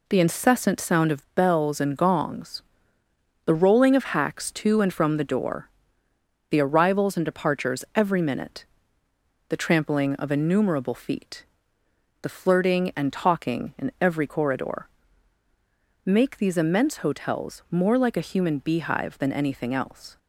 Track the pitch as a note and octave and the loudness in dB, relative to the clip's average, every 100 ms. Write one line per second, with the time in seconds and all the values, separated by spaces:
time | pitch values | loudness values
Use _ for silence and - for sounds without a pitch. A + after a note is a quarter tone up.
0 | _ G3 E3+ - B3+ B3 - F3+ - E3+ | _ 2 2 2 2 2 0 -2 0 2
1 | D#3+ C#3 _ - F#3 E3 D3+ D3 C#3+ C3+ | 2 -2 _ 2 4 4 0 -2 -4 2
2 | F3+ E3+ C#3+ - - - _ _ _ _ | 2 2 -2 -8 -12 -16 _ _ _ _
3 | _ _ _ _ - D#3+ F#3+ A3+ C4 C4+ | _ _ _ _ -2 4 6 6 6 4
4 | - D#3+ D3 - - - G#3+ G#3+ G3 - | 0 -2 -2 -6 -12 -2 0 2 0 0
5 | D#3 D3+ C#3 B2+ C2 - - _ _ _ | 0 0 -2 -2 -4 -6 -12 _ _ _
6 | _ _ _ _ _ D3+ C#3 D#3 F3 G3 | _ _ _ _ _ 0 2 4 4 2
7 | G3+ F3+ D#3 - D#3 C#3+ B2+ B2+ - - | 0 -2 -4 -2 -2 -2 -4 -6 -4 -2
8 | G3+ F#3+ D#3 B2+ D2 - - _ _ _ | 0 0 0 -4 -8 -14 -20 _ _ _
9 | _ _ _ _ _ D#3+ - E3 D3+ D3 | _ _ _ _ _ -6 2 0 2 -2
10 | C#3 C#3 C#3 C#3+ D#3+ G3 G#3 D3 B2+ A#2 | -2 -4 -2 -2 0 2 2 -2 -4 -8
11 | - - _ - _ _ _ _ _ _ | -6 -8 _ -20 _ _ _ _ _ _
12 | _ _ - - F#3 F#3 F#3 F3+ F3+ - | _ _ -12 -4 2 4 4 0 -2 -2
13 | C#3 - F#3 E3 - A#2+ - - C3+ _ | -4 0 0 0 -2 -6 -8 -8 -10 _
14 | F3+ D#3+ C#3+ - D3 C3 - - - _ | 0 0 -4 -2 -2 -2 -6 -10 -14 _
15 | _ _ _ _ _ _ _ _ _ _ | _ _ _ _ _ _ _ _ _ _
16 | - G3+ C#4 - G3 E3+ D#3+ F#3 D4 - | 0 2 2 0 -2 0 0 2 0 -2
17 | D#3 C#3+ - G#2+ D#2 - _ E3+ F#3 B3+ | -4 -4 -6 -6 -8 -14 _ 0 2 2
18 | B3 F3 - F#3+ F3 D3 D#3 E3 D3+ - | 0 -2 -4 -2 -2 -2 -2 -2 -2 -4
19 | E2 - C#3 C#3 C#3+ C3 A#2+ C3 A#2+ - | -4 -4 -4 -2 -4 -4 -4 -4 -6 -10
20 | - _ | -20 _